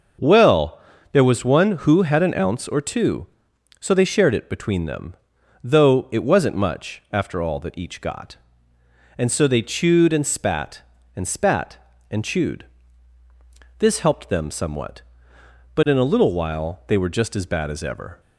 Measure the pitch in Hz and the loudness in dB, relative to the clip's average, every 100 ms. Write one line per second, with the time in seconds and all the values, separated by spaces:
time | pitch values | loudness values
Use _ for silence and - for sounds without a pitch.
0 | _ - 127 214 190 87 76 - - _ | _ -4 4 6 6 4 0 -8 -20 _
1 | _ 143 127 120 123 143 202 165 - 170 | _ 2 4 2 2 2 2 0 2 2
2 | 165 151 180 - 190 - - 143 - 240 | 4 0 0 0 -2 -4 -4 -6 -4 -2
3 | 175 69 - _ _ _ _ _ - 190 | -2 -2 -10 _ _ _ _ _ -2 2
4 | 185 - 175 104 - - - 92 82 62 | 2 4 2 2 -4 -8 -4 -4 -4 -8
5 | 62 - _ _ _ _ 120 156 147 131 | -12 -18 _ _ _ _ 0 4 6 4
6 | - 110 107 196 135 92 95 67 - - | 0 -4 2 2 2 -2 -4 -4 -12 -18
7 | _ 104 - 92 85 71 82 - 87 - | _ -4 -4 -4 -4 -4 -8 -10 -12 -10
8 | 85 - - - _ _ _ _ _ _ | -10 -10 -18 -20 _ _ _ _ _ _
9 | _ - 120 - 147 120 - - 170 170 | _ -6 -4 0 2 2 -2 -2 2 4
10 | 170 156 143 - 104 78 67 - _ _ | 4 2 -2 -4 -2 -4 -6 -14 _ _
11 | _ - 90 - 202 113 - - _ _ | _ -10 -8 -2 0 0 -4 -16 _ _
12 | _ 107 - 185 117 57 - _ _ _ | _ -8 -4 -2 -4 -6 -16 _ _ _
13 | _ _ _ _ _ _ - _ 220 - | _ _ _ _ _ _ -20 _ 0 2
14 | 165 - - 87 76 - 82 73 57 - | -2 -2 -4 -4 -4 -6 -6 -6 -10 -16
15 | _ _ _ - - _ _ - 151 135 | _ _ _ -20 -20 _ _ -2 2 2
16 | 131 233 160 87 80 78 80 87 - 104 | 2 2 2 0 -4 -4 -6 -10 -2 0
17 | 90 98 110 104 87 85 76 73 76 60 | 0 -2 -4 -4 -4 -4 -4 -6 -8 -10
18 | 50 87 _ | -14 -18 _